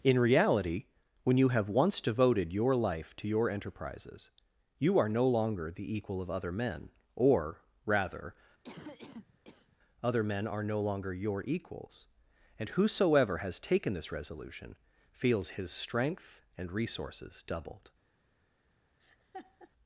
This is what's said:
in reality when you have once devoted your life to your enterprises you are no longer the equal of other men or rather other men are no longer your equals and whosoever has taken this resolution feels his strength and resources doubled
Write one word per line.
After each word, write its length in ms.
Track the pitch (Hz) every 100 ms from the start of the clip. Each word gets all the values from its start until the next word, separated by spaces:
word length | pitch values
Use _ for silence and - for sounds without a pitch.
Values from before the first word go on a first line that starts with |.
in 140 | 135 127
reality 680 | 120 135 208 113 87 90 - _ _ _
when 140 | - 127
you 120 | 131
have 200 | 123 104
once 320 | 104 175 -
devoted 500 | - 113 127 107 82
your 240 | 95 123
life 400 | 127 107 82 78 -
to 100 | 104
your 240 | 107 117
enterprises 800 | 101 98 - 71 - - - - _ _ _ _ _
you 180 | 151 196
are 120 | 107
no 180 | 110 131
longer 440 | 117 110 101 80
the 240 | 90 101
equal 280 | 107 - 95
of 60 | 90
other 220 | 92 87
men 380 | 92 120 78 - _ _
or 460 | - 131 113 78 85 _ _
rather 480 | - 104 90 76 87 - _ _ - - 302 269 - 233 - _ - - _ _ _ _
other 180 | 120 120
men 240 | 107 101
are 180 | 101 104
no 160 | 107 107
longer 360 | 104 98 95
your 280 | 90 104 98 -
equals 580 | 170 - - - - - _ _ _ _ -
and 100 | 110
whosoever 680 | - 214 - 185 147 117 82
has 220 | 95 -
taken 340 | - 180 -
this 180 | 90 -
resolution 680 | 73 - 78 65 - 62 - _ _ _
feels 460 | _ 123 110 90 -
his 140 | 90
strength 680 | - - 117 135 185 - - _ -
and 120 | 90
resources 720 | 98 117 - 69 - - - -
doubled 420 | 82 71 - - _ _ _ _ _ _ _ _ _ _ _ _ _ _ 381 - _ 349 _